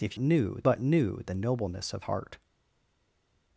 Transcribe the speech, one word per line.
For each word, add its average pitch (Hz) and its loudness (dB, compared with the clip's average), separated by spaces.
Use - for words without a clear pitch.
If 104 -6
knew 131 2
but 131 4
knew 127 2
the 92 -4
nobleness 98 -4
of 98 -8
heart! - -6